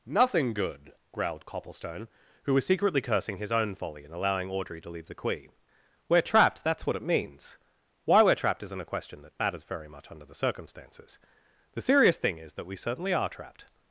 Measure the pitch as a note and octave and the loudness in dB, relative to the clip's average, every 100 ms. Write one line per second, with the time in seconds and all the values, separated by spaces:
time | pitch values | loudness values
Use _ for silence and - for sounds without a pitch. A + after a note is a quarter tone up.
0 | - E3+ B3 F3 B2+ G#2 F2+ D2 C#2+ - | -2 2 4 4 2 0 -2 -4 -18 -20
1 | _ - F2+ D#2 - F#2 F2+ E2+ F2+ E2+ | _ -4 -2 -4 -8 -8 -8 -10 -8 -8
2 | A2+ _ _ _ - C3+ - F#3 G3 D3 | -10 _ _ _ 2 2 4 2 2 0
3 | B2 G#2 - F#2+ G#2 A2+ G#2+ F#2+ E2+ D2+ | 2 0 0 -6 0 0 0 -4 -8 -8
4 | C#2+ E2+ G2 F#2+ F#2 F#2+ F#2+ E2 F2 E2+ | -10 -2 0 0 -2 -4 -4 -8 -8 -10
5 | E2 - A#2+ E2 - _ _ _ _ _ | -10 -6 -4 -4 -8 _ _ _ _ _
6 | _ E3+ - A3 D3+ - - D#3+ - G2 | _ 2 4 4 4 2 -6 -2 -2 -4
7 | C3+ D#3+ E2 C#2+ - - _ _ _ _ | 0 -2 -2 -10 -14 -16 _ _ _ _
8 | - G3 G#3 C3+ A#2 F#2 G2 F#2+ E2+ F#2 | 4 6 6 4 0 -2 -6 -8 -4 -6
9 | - D2+ D2+ _ G#2+ F2 - F2 D2+ D2 | -6 -14 -16 _ -4 -4 -8 -8 -8 -14
10 | - D#2+ C#2+ D2+ C3 - E2 - B1+ - | -16 -16 -14 -2 -2 -2 -12 -16 -18 -20
11 | - - _ _ _ _ _ - A2+ C#4 | -18 -20 _ _ _ _ _ -4 4 6
12 | A3 - A2 E2 D#2+ - F2+ F#2+ A#2 B2+ | 6 4 -2 -2 -10 -10 -8 -4 -4 -4
13 | F#3+ E3+ F#2+ - D#2+ - - _ _ | -2 0 0 -4 -16 -18 -20 _ _